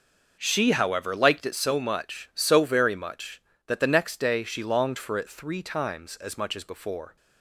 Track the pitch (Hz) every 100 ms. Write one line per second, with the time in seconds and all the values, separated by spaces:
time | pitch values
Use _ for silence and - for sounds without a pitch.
0 | _ _ _ _ - - 240 170 98 92
1 | 92 95 139 151 127 - 131 143 120 95
2 | - - - - - 156 143 127 123 95
3 | 85 - - - _ _ - 120 131 156
4 | - - 127 117 110 - 110 117 131 127
5 | - 104 - - 147 180 - 160 127 82
6 | 85 - 98 - 104 101 - 90 104 87
7 | 80 _ _ _